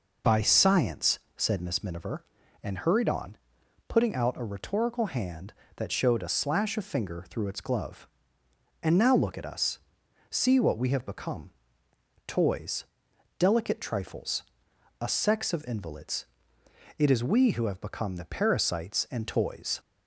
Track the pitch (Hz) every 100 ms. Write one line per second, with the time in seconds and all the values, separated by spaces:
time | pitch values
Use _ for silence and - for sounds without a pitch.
0 | _ _ - 113 107 - 190 196 104 73
1 | - - _ - - 98 87 - 98 85
2 | 98 147 _ _ _ _ 101 98 160 214
3 | 196 87 - - _ _ _ _ _ 226
4 | 233 127 120 - 113 101 - 208 233 240
5 | 208 127 92 80 95 _ _ - 92 -
6 | 127 117 - - 143 165 214 - - 135
7 | 95 85 - - 101 - - 120 73 -
8 | - _ _ _ _ _ _ _ 165 175
9 | 240 247 110 - 80 76 - - _ _
10 | _ _ _ - - 262 160 98 123 131
11 | - - - 101 90 _ _ _ _ _
12 | _ _ - - 156 90 82 - - _
13 | _ _ _ _ 185 226 226 - - 107
14 | 95 - - - - _ _ _ _ _
15 | 120 - - 214 - 156 127 110 85 76
16 | - - - _ _ _ _ _ - -
17 | 147 123 123 233 254 117 113 95 104 -
18 | 104 90 85 - 214 151 - 85 87 -
19 | - 123 107 120 90 - - - _ _